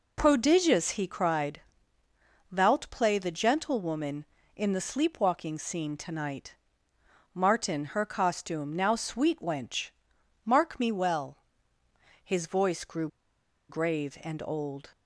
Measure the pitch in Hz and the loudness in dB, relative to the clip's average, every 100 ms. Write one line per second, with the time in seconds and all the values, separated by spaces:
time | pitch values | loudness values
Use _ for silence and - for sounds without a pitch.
0 | _ - 302 285 247 359 349 196 - - | _ 2 4 6 6 4 6 2 2 -4
1 | 185 - 175 160 147 147 _ _ _ _ | -6 0 0 0 -2 -8 _ _ _ _
2 | _ _ _ _ _ 185 190 254 - - | _ _ _ _ _ 2 4 4 -2 0
3 | 220 208 180 165 220 311 - 247 170 156 | 2 2 -2 0 2 2 0 -2 -2 -4
4 | 147 147 - _ _ - 208 190 - 262 | -4 -6 -12 _ _ -4 -2 -2 -2 -2
5 | 320 - 190 170 160 156 - 170 151 147 | -2 2 0 0 -6 -8 -6 -6 -6 -6
6 | - 160 147 139 - _ _ _ _ _ | -8 -6 -6 -8 -12 _ _ _ _ _
7 | _ _ _ 180 185 226 - 151 147 214 | _ _ _ 0 2 2 0 -4 -2 -4
8 | 208 - 185 - - 160 147 165 190 226 | -4 0 0 0 -6 -6 -4 0 0 0
9 | - 226 311 - 170 147 120 - - _ | -4 0 0 0 -4 -4 -6 -8 -8 _
10 | _ _ _ _ - 262 330 - 233 202 | _ _ _ _ 2 2 2 -2 -2 0
11 | 180 160 135 135 _ _ _ _ _ _ | 0 0 -4 -14 _ _ _ _ _ _
12 | _ _ _ 185 165 190 190 165 - 165 | _ _ _ -4 0 0 2 0 -6 -6
13 | 156 _ _ _ _ _ _ 160 165 156 | -6 _ _ _ _ _ _ -2 0 0
14 | 143 - 160 156 - 156 147 139 - _ | -4 -8 -10 -8 -6 -4 -6 -8 -16 _